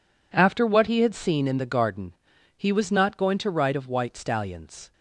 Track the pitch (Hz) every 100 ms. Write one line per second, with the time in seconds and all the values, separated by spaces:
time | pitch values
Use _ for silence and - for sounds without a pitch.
0 | _ _ _ - 190 - 233 208 220 226
1 | 233 - - 151 135 131 131 127 113 98
2 | 90 _ _ _ _ _ 202 202 196 196
3 | 196 - 190 196 214 160 135 143 131 123
4 | 123 - - 113 101 85 80 - - _